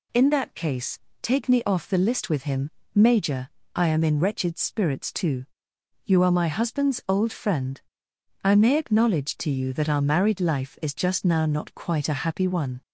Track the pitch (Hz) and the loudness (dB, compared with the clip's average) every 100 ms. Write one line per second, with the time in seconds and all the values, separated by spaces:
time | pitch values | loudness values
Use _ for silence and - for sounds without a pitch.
0 | _ 240 277 285 - - 165 127 - - | _ 2 2 2 -4 -6 -4 -4 -6 -12
1 | - - - 269 - 247 208 180 - 180 | -18 -14 -2 -2 2 2 2 -2 0 0
2 | 190 254 - 147 147 135 139 - _ 202 | 0 -2 -4 -4 -2 -4 -4 -10 _ 4
3 | 226 240 - 131 127 - - - 170 156 | 4 4 0 -6 -8 -16 -10 -2 0 2
4 | 160 147 185 - 175 - - - 175 139 | 2 2 0 -2 -6 -4 -6 -2 -2 -2
5 | - - 170 127 131 _ _ _ _ _ | -6 -4 -2 -4 -8 _ _ _ _ _
6 | - 185 180 175 165 165 233 - 285 247 | 2 4 4 2 0 0 -4 0 0 0
7 | - 190 226 - 214 156 131 135 _ _ | -2 0 -2 -2 -2 -2 -4 -8 _ _
8 | _ _ _ _ 196 202 220 294 302 214 | _ _ _ _ 2 4 4 2 0 2
9 | 233 165 139 - 151 135 131 131 151 147 | 2 0 -4 -6 -4 -2 -2 -2 0 0
10 | 143 156 208 202 175 139 135 - 147 - | 2 2 2 0 -2 -2 -4 -6 -8 -4
11 | 180 185 180 160 156 151 - - - 160 | -4 0 0 2 0 -2 -6 -10 -4 -2
12 | 147 135 170 - 185 180 135 123 _ | -2 -2 -4 -2 -2 -2 -4 -6 _